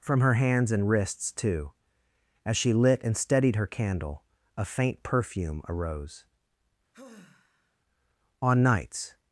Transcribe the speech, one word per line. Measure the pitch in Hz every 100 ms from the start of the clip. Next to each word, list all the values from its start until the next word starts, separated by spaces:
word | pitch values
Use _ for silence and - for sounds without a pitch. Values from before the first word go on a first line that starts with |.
From | - 135
her | 131
hands | 117 131 123 117
and | 107 101
wrists | 110 98 - -
too | - 110 82 71 _ _ _ _ _ _ _
as | 110 110
she | 123
lit | 113 127 131
and | 117 107
steadied | - 135 131 107
her | 101
candle | - 104 90 78 71 _ _ _ -
a |
faint | 101 - 127 -
perfume | - 127 117 98 82 76 -
arose. | 85 85 76 73 - _ _ _ _ _ _ _ - 262 220 165 _ _ _ _ _ _ _ _ _ _ _
On | 127 123
nights | 127 107 60 - - _ _